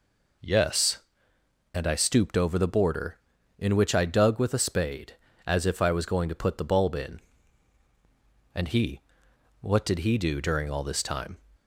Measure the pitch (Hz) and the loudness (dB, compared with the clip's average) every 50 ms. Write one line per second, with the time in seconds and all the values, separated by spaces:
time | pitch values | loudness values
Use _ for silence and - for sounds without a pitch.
0 | _ _ _ _ _ _ _ _ - - 92 110 85 - - - - - - - | _ _ _ _ _ _ _ _ -4 2 2 2 2 2 0 0 0 -2 -2 -6
1 | _ _ _ _ _ _ _ _ _ _ _ _ _ _ - 90 82 78 76 - | _ _ _ _ _ _ _ _ _ _ _ _ _ _ -6 -2 -2 -2 0 0
2 | - - - 123 104 - - 95 90 85 87 90 92 85 - 107 98 85 80 - | 0 2 4 2 2 2 0 0 0 2 2 0 0 2 2 2 2 2 0 -4
3 | - - - _ _ _ _ _ _ _ _ - 98 101 101 101 104 - - 92 | -8 -8 -10 _ _ _ _ _ _ _ _ -6 -2 0 2 2 2 2 2 0
4 | 87 85 87 107 104 113 113 117 123 120 - - - - _ 95 85 71 69 - | 0 2 4 4 4 4 4 0 -2 -2 -2 -4 -4 -2 _ -2 -2 -2 -6 -10
5 | - - - _ _ _ _ _ _ - 87 90 82 92 87 - 90 87 85 85 | -14 -18 -20 _ _ _ _ _ _ -2 0 2 2 0 0 2 2 2 2 0
6 | 82 - 95 90 85 80 80 _ - 95 - - - 73 95 - 190 - - 78 | -2 -2 -2 -2 0 -2 -4 _ -2 -2 -2 -2 -2 2 2 2 2 2 -2 -4
7 | 67 - 58 - _ _ _ _ _ _ _ _ _ _ _ _ _ _ _ _ | -8 -10 -14 -18 _ _ _ _ _ _ _ _ _ _ _ _ _ _ _ _
8 | _ _ _ _ _ _ _ _ _ _ _ 92 90 80 - 117 117 - 67 - | _ _ _ _ _ _ _ _ _ _ _ -6 -4 0 0 0 0 0 -6 -12
9 | _ _ _ _ _ _ _ _ _ _ _ _ - 101 98 107 - - 95 82 | _ _ _ _ _ _ _ _ _ _ _ _ -2 2 2 2 2 0 -2 0
10 | 80 110 117 117 87 80 73 69 69 85 80 76 73 73 73 71 69 69 69 - | 2 0 2 2 0 0 -2 -2 -2 -2 -2 -2 -2 -4 -4 -4 -4 -4 -4 -4
11 | - - 73 67 - - 87 - _ _ _ _ _ | -4 -4 -6 -6 -8 -10 -14 -18 _ _ _ _ _